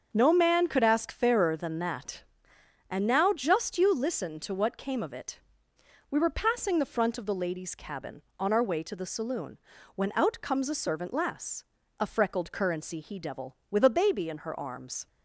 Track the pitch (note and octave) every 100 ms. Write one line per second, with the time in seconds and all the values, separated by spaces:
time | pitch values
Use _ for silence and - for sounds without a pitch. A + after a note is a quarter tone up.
0 | _ G#3 C4 F4 E4+ E4+ F4 C#4 A3 A3+
1 | - - A#3+ A#3+ E3 D#3+ E3 D#3+ F3 C3
2 | - - _ _ _ _ _ _ _ F#3+
3 | G#3 C4 F#4 F4 C4+ F#4 - - G4 D4
4 | C4+ - E3+ D#3 - F#3+ A3 - - C4
5 | D#3+ B2+ - - _ _ _ _ _ _
6 | _ C#4+ D#4+ - A4 A#4+ - F4 C#4 -
7 | A3+ A#3 G3+ F#3+ F3+ F3+ F#3 - - C#3+
8 | - D3 _ _ G3 A3 A3+ D#3+ E3 F3+
9 | F#3 - A3+ B3 C3+ - _ - - -
10 | G3 G#3+ F#4 - - C4+ C4 D4+ - D#3
11 | F3 C#4+ F4 - - - _ _ _ _
12 | G#3 - G3 F#3+ E3+ - F#3+ D#3+ - E3
13 | - G3 D#3 C3+ C3 _ _ G3+ B3+ A3+
14 | G#4 B3 D#3+ D3+ E3 - C#3+ B2+ B2+ -
15 | - _